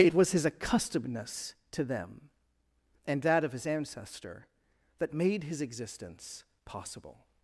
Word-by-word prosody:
It 170 -3 +9
was 185 0 +8
his 175 -4 +4
accustomedness 155 - 0 0.2
to - - 0
them, - - -6 0.8
and 140 -1 0
that 165 0 +6
of 155 - 0
his 125 -3 -7
ancestor, 150 -1 -5 0.5
that - - -1
made 185 +4 +2
his 155 0 -5
existence 120 -6 -9 0.2
possible. - - -12
155 Hz, 130 wpm, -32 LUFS, 140-170 Hz, 0.8 s, It